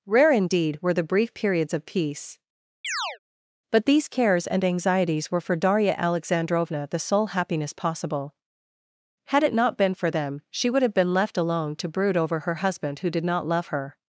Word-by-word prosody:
Rare 265 Hz, +10 st, +7 dB
indeed 175 Hz, -, +1 dB
were 180 Hz, -1 st, +1 dB
the 175 Hz, -, +1 dB
brief 200 Hz, +8 st, +1 dB
periods 170 Hz, -7 st, -1 dB
of 160 Hz, -2 st, -3 dB
peace. 150 Hz, -6 st, -4 dB, 1.3 s
But 225 Hz, -2 st, +4 dB
these 295 Hz, +2 st, +4 dB
cares 200 Hz, -9 st, +2 dB
and 190 Hz, -, -1 dB
anxieties 180 Hz, -3 st, +1 dB
were 175 Hz, -1 st, 0 dB
for 180 Hz, +2 st, -1 dB
Darya 190 Hz, +3 st, +3 dB
Alexandrovna 170 Hz, -3 st, -1 dB
the 170 Hz, -, -2 dB
sole 205 Hz, +6 st, +1 dB
happiness 175 Hz, -5 st, -2 dB
possible. 150 Hz, -4 st, -5 dB, 0.9 s
Had 285 Hz, +2 st, +4 dB
it 290 Hz, -, +1 dB
not 230 Hz, +2 st, +2 dB
been 195 Hz, -2 st, +2 dB
for 170 Hz, -2 st, -1 dB
them, 145 Hz, -3 st, -4 dB
she 245 Hz, -, 0 dB
would 270 Hz, +2 st, +2 dB
have 240 Hz, -4 st, +2 dB
been 180 Hz, -2 st, +2 dB
left 190 Hz, +2 st, 0 dB
alone 165 Hz, -3 st, -1 dB
to 175 Hz, -, -5 dB
brood 190 Hz, +2 st, 0 dB
over 160 Hz, -1 st, 0 dB
her 170 Hz, 0 st, -3 dB
husband 170 Hz, -6 st, -3 dB
who 180 Hz, -2 st, -2 dB
did 170 Hz, 0 st, -2 dB
not 175 Hz, -2 st, -1 dB
love 170 Hz, +1 st, -1 dB
her. 140 Hz, -1 st, -6 dB
175 Hz, 185 wpm, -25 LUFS, 160-195 Hz, 1.3 s, Rare